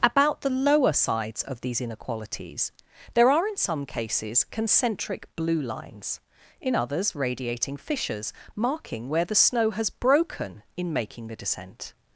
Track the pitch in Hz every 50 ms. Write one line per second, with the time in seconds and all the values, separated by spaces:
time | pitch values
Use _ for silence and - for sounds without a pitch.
0 | - 233 - 277 277 302 285 _ - 269 254 262 269 285 294 302 277 185 143 -
1 | - - 113 113 107 110 110 - - - 131 - - 127 120 - 127 117 113 _
2 | - - 117 113 110 - - - 90 82 71 - - - _ - _ _ _ -
3 | - - - 233 240 254 277 320 370 440 415 - - - 165 143 139 - - 127
4 | 113 110 - - 110 107 117 - - _ - - 220 220 - - - 233 214 -
5 | - - 196 - - _ _ - 165 165 165 160 139 117 120 139 - - 107 104
6 | - - - - _ _ _ _ - - _ _ - 254 262 156 120 123 139 170
7 | 202 - - 147 139 127 127 120 131 117 120 120 - - 139 139 - - 302 -
8 | - - 117 104 110 - - - - - - 202 220 247 294 - - - 143 110
9 | 117 131 151 165 175 - 208 - - - - 240 226 220 185 202 220 - - _
10 | - 254 277 311 339 - - - 113 95 92 107 - _ _ - 180 175 156 131
11 | 110 - - - 113 113 113 - 101 - - - 95 92 107 - - - _ _
12 | _ _ _